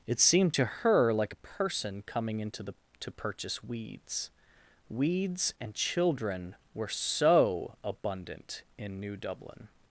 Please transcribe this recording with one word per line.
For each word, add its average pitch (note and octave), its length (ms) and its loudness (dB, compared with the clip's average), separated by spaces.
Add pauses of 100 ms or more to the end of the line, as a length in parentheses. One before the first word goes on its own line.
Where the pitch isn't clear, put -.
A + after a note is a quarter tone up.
It A#2+ 120 0
seemed F3+ 340 6
to C3 120 4
her C3+ 480 4
like G#2+ 200 0
a - 160 -16
person G#2 600 -4
coming A2+ 320 -2
into G#2+ 240 -6
the G2+ 120 -8 (260)
to - 100 -8
purchase - 520 -8
weeds. A2+ 680 -8 (580)
Weeds F3+ 720 0
and A2 140 -8
children G#2+ 800 0 (180)
were A2 160 -6
so C#3 920 2
abundant F#2+ 800 -6 (140)
in G2 240 -8
New G2+ 160 -6
Dublin. G2 520 -10 (220)